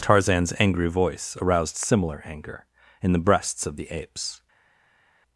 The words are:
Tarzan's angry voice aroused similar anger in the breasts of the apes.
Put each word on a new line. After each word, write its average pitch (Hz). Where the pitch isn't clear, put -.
Tarzan's 95
angry 90
voice 85
aroused 87
similar 85
anger 78
in 92
the 87
breasts -
of 76
the 76
apes. -